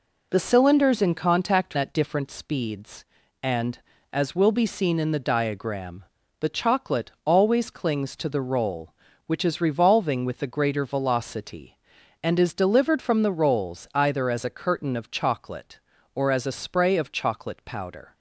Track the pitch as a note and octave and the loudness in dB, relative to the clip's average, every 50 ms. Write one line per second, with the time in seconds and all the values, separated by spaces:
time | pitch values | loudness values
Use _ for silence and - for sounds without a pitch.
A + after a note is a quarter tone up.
0 | _ _ _ _ _ _ - F#3 - - - A#3+ C4 C#4 D4 C#4+ C#4+ C4+ B3 - | _ _ _ _ _ _ 0 0 2 4 4 6 6 6 6 6 6 4 4 4
1 | G#3 F3 E3 - - F3 F3 F3+ F3+ - G3+ F#3 F#3 _ - D3 C#3 - _ D#3+ | 2 0 0 0 0 2 2 2 2 2 2 0 0 _ -2 -4 -4 -2 _ -2
2 | D3 - - D3 C#3 - - - - - D3+ C3+ A#2+ G#2+ G#2+ G2 G#2+ - - - | -2 0 -2 -6 -6 -6 -10 -18 -8 -6 -4 -4 -2 -4 -6 -8 -10 -18 -20 -20
3 | - _ _ _ _ _ _ _ - C3 B2+ A#2 A#2 A#2+ A#2+ - _ _ _ _ | -20 _ _ _ _ _ _ _ -4 -2 -2 0 -2 -2 -4 -8 _ _ _ _
4 | _ _ - C3+ C#3+ C3+ - F3 G3 A3 G3+ A#3+ A#3 G3+ - - G3 F3 E3+ E3 | _ _ -2 -2 -2 0 2 2 2 4 4 2 0 0 0 -2 0 0 0 0
5 | D#3 D#3 D#3 D3 A#2+ - B2+ A#2 A#2 A2+ G#2 G2 - A2+ G#2 G2 F#2 F2+ F2 F#2 | 0 0 -2 -2 0 0 0 2 0 0 -4 -4 -4 -6 -6 -4 -8 -10 -12 -14
6 | F#2+ _ _ _ _ _ _ _ - D3+ - - - A#3 B3 C4+ _ - D3 A#2+ | -18 _ _ _ _ _ _ _ -6 -4 -4 -2 0 0 0 0 _ -2 -2 -2
7 | A2 - _ _ _ D3+ E3+ F#3 G3+ A3 A#3 A#3+ A3+ - _ - - E3+ D3 C#3+ | -2 -6 _ _ _ 2 4 4 4 4 2 0 0 -4 _ -4 -2 -2 0 0
8 | C#3 C3 - - - D3+ C3 C#3+ C3 B2+ C3 B2+ A2+ G2+ F2+ E2 D#2+ - _ _ | -4 -6 -8 -8 -6 -4 -4 -4 -2 -2 0 0 0 0 -2 -6 -10 -14 _ _
9 | _ _ _ _ _ - E3 - - F3 D#3 - F3 D#3+ C#3+ D3 F3 F#3 G#3+ A3+ | _ _ _ _ _ -6 -4 0 0 -2 -2 0 -2 -2 2 4 4 6 6 4
10 | F#3 D#3 C3+ B2 B2+ B2 B2 _ D3 B2+ - D3 D3 C#3+ C#3 C#3+ C#3 B2+ - C#3 | 2 0 -2 -2 -2 -4 -4 _ -8 -6 -2 0 0 0 0 -2 -4 -2 -4 -2
11 | C3+ C3 B2 A#2+ - - - A2 - - - D#2+ C#2 B1+ _ _ _ _ _ - | 0 0 0 0 -2 -4 -10 -10 -10 -10 -16 -16 -16 -18 _ _ _ _ _ -20
12 | _ _ _ _ - E3 F3 E3 F3+ E3+ - - G3 F#3+ G#3 B3+ C#4 D#4+ D#4+ C4+ | _ _ _ _ -2 0 2 2 2 0 2 0 2 4 4 4 4 4 0 0
13 | - - A3+ A3 G#3+ G#3 F#3 D#3 D#3 C#3+ B2+ A2 F#2+ F2 F2 - - _ - C#3 | 0 0 0 2 2 0 0 2 2 2 2 2 -2 -6 -8 -14 -18 _ -2 0
14 | C#3+ D3 C3+ C#3 B2+ B2 A#2+ A#2+ - B2 _ - - F3+ F3+ - - C#3 B2 A#2+ | 0 2 0 0 -2 -2 -2 -2 -4 -6 _ -4 -4 -2 -2 -2 -2 -4 -4 -4
15 | A2 _ - - - C3+ A#2 - - - F2+ C#2+ - _ - _ _ _ _ _ | -6 _ -8 -2 -2 -2 -2 -2 -6 -14 -14 -14 -14 _ -20 _ _ _ _ _
16 | _ _ _ C3 C#3 C3+ C3 C3 B2 C#3 A#2+ - - - - F3+ F3+ F#3 G3 B3 | _ _ _ -2 0 0 0 0 -2 -4 -8 -8 -14 -4 -2 0 2 2 2 0
17 | B3 - - - - B2+ A2 _ - A2+ F#2 _ _ - B2+ G#2+ F#2 F2+ D#2 D2+ | -2 -4 -6 -2 -2 -2 -4 _ -8 -10 -10 _ _ -12 -10 -8 -8 -10 -12 -16
18 | - - _ _ | -20 -20 _ _